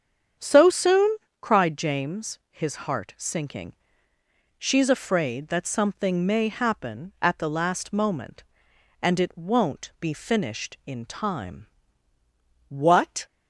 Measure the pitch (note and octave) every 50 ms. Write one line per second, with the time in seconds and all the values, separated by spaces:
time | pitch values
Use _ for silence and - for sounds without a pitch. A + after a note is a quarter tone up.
0 | _ _ _ _ _ _ _ _ - - - C#4+ D#4+ F4+ - - - F4+ F#4+ F#4+
1 | G4+ G#4+ A4 - _ _ _ _ - - A3+ G3 F3+ E3 D3+ - - D#3 C#3+ C#3
2 | C3+ D3 F3 G#3+ A3 - - _ _ _ _ - E3 D3 - - - - C#3 A2+
3 | F#2 - - _ - - - F3 D3 C3+ - A2 E2+ F2 - _ _ _ _ _
4 | _ _ _ _ _ _ _ _ _ _ _ _ - - - C4+ C4+ B3 B3+ -
5 | - - F#3+ F3 D#3+ B2+ A#2 C3 D3+ - E3+ F3 - - - - G#3 G#3 - _
6 | - F#3+ F3+ F3 F3+ F#3+ G#3+ A3+ A3 A3 - - B3 A#3 G#3 _ - A#2+ G#2+ A2+
7 | D#3 G3 _ _ - F3 F3 - E3+ D#3 D3+ E3 E3+ F3+ F#3 - - - - G#3
8 | G#3+ G#3+ F#3 C3+ G#2+ - - - _ _ _ _ _ _ _ _ _ _ _ _
9 | - F3 F3+ E3+ F3+ F3 - F3 E3 F3+ A#3 B3 G#3 D3 A2+ - - - _ _
10 | - D#3+ D3 - - - A#3 A3 D#3+ A2 A2 - - - - _ _ - C3+ A#2+
11 | A#2 - - - - G#3 F#3 C#3 G2 F#2 D#2+ - G#2+ _ _ _ _ _ _ _
12 | _ _ _ _ _ _ _ _ _ _ _ _ _ _ C#3 C#3 C#3+ E3 F3 G3
13 | D#4 _ _ - - _ _ _ _